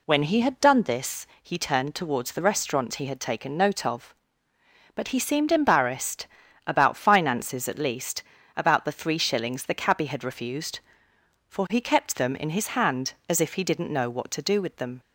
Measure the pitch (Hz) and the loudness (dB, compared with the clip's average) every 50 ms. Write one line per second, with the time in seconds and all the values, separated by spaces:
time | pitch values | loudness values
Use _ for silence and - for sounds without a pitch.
0 | _ - 151 143 147 151 202 240 233 277 262 _ - 285 277 254 190 - 117 123 | _ 2 2 2 4 2 2 2 2 0 0 _ 6 6 6 6 4 2 -2 -2
1 | 135 - - - - _ - _ _ - - - - - 147 131 135 - - - | -2 -8 -10 -10 -14 _ -20 _ _ -8 -6 -6 -2 0 0 0 0 -2 -6 -6
2 | 185 160 143 127 123 - - - 165 202 214 - - - - 139 123 110 - - | -4 -2 -2 -2 -2 -4 -6 0 0 2 2 2 -2 0 0 0 0 -2 -6 -6
3 | 143 135 135 127 - - 120 110 - 135 143 165 196 202 196 - - 127 120 120 | -6 -6 -6 -6 -4 -4 -4 -4 -4 -8 0 2 2 2 2 0 -2 -4 -4 -4
4 | - - _ _ _ _ _ _ _ _ _ _ _ _ _ _ _ _ _ - | -10 -20 _ _ _ _ _ _ _ _ _ _ _ _ _ _ _ _ _ -8
5 | 208 - - 254 - - 294 294 302 302 339 311 294 240 170 147 127 123 131 131 | -6 -2 -2 -2 0 0 0 0 2 4 4 4 6 4 4 4 4 2 -2 -4
6 | - - - - - _ - - _ _ _ _ _ 160 151 147 139 127 - - | -6 -6 -6 -8 -12 _ -16 -20 _ _ _ _ _ -2 4 4 4 4 4 2
7 | - 208 208 196 165 139 123 117 110 - - 127 - 127 - 127 151 135 113 131 | 4 6 6 6 6 2 0 0 -4 -6 -8 -6 -6 -6 -4 -2 -4 -4 -4 -4
8 | - - - - - _ _ _ _ _ _ - 170 165 151 - - - - - | -8 -8 -8 -8 -10 _ _ _ _ _ _ 0 2 4 4 4 2 -4 -8 -4
9 | - 160 160 165 - - - 117 113 120 123 139 - - 165 - - 208 185 - | -4 -2 -2 0 0 0 0 -2 -2 -4 -6 -6 -4 -6 -4 -2 2 0 2 2
10 | 156 131 139 127 120 127 - - 120 120 127 147 160 - - - _ _ _ _ | 0 -4 -4 -6 -6 -8 -8 -6 -8 -6 -6 -6 -8 -8 -10 -12 _ _ _ _
11 | _ _ _ _ _ _ _ _ _ _ - - 190 - 220 247 - - 294 285 | _ _ _ _ _ _ _ _ _ _ -4 -4 -2 0 0 -2 0 2 2 2
12 | - - - - 131 123 135 - - 156 160 202 - - - 254 226 165 131 127 | 2 0 -2 0 0 0 0 -2 -4 -2 -2 -2 -4 -2 0 0 0 2 0 -2
13 | 131 - - _ _ - 170 - 165 - - - 185 - 160 170 170 - 151 139 | -6 -6 -10 _ _ -2 0 0 0 0 -2 -4 -2 -2 -2 -2 -2 -2 0 -2
14 | 123 120 120 123 - - - - 143 - 202 208 185 156 _ - 131 123 123 127 | -2 0 -2 -6 -6 -6 -8 -6 -2 0 0 0 0 -4 _ -6 -8 -8 -8 -12
15 | _ _ | _ _